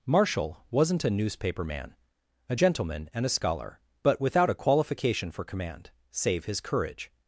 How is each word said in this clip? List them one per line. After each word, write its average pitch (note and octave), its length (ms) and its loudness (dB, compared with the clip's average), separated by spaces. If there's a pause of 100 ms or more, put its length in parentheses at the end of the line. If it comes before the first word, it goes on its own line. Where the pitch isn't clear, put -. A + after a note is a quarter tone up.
Marshall B2+ 640 2
wasn't D#3+ 340 2
a A#2 60 2
newspaper G2+ 520 -2
man, D2 320 -8 (540)
a B2+ 60 -2
gentleman F2+ 600 0
and A#2+ 140 -2
a - 20 -2
scholar, D#2+ 520 -4 (200)
but C#3 200 2
without E3 280 2
a G#2+ 60 0
qualification C3+ 800 0
for F2 100 -8
command, F2 480 -8 (180)
save F2+ 360 -2
his G#2 160 -6
courage. - 500 -4 (160)